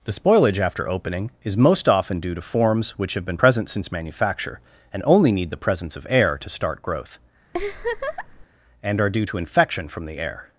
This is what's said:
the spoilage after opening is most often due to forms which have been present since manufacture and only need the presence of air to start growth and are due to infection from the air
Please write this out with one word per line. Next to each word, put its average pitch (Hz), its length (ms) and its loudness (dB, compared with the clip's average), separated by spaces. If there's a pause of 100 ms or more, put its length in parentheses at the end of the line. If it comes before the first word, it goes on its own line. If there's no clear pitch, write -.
the - 80 -6
spoilage 156 460 4
after 92 320 -2
opening 92 400 -4 (140)
is 104 120 -4
most 143 320 4
often 95 320 2
due 87 140 -4
to 85 80 -6
forms 113 560 0
which 95 160 -4
have 95 100 -4
been 87 140 -6
present 117 340 4
since - 240 -4
manufacture 85 680 -6 (340)
and 98 140 -6
only 165 240 6
need 90 180 0
the 82 80 -8
presence 87 400 -4
of 71 100 -14
air 101 300 4
to - 120 -10
start - 340 -6
growth 78 340 -6 (1600)
and 101 160 0
are 101 120 2
due 104 160 -2
to 101 140 -6
infection 87 500 -2
from - 180 -10
the 78 140 -10
air - 260 -8 (140)